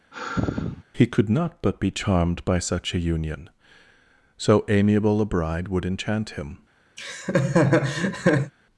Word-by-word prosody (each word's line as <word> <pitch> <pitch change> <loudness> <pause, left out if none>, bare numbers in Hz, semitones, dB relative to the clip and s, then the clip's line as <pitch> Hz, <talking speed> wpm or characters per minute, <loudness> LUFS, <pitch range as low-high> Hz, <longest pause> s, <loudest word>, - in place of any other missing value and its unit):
He - - +6
could - - 0
not 165 +9 -1
but 100 -3 -1
be 95 -1 -1
charmed 85 -2 0
by 90 -3 +1
such 90 +2 -3
a 90 - 0
union 80 -2 -4 0.9
so 105 -1 +4
amiable 105 +1 +4
a - - +1
bride 90 -2 -3
would 90 -2 -2
enchant 105 +4 -3
him." - - -11
95 Hz, 115 wpm, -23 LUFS, 85-105 Hz, 0.9 s, He